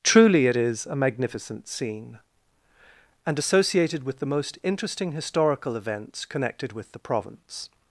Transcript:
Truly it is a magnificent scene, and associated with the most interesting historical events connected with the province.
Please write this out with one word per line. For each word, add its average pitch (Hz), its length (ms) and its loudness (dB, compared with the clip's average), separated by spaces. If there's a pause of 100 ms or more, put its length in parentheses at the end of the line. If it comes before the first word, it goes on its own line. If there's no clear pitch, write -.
Truly 190 440 8
it 120 80 2
is 117 300 0
a - 100 -8
magnificent 123 720 -4
scene, 113 520 -10 (1040)
and 151 140 -2
associated 170 640 2
with 131 160 -6
the - 60 -4
most 143 380 -4
interesting 185 500 -4
historical 151 640 0
events 107 500 -6
connected 131 480 -6
with 107 180 -12
the - 80 -18
province. - 720 -6 (200)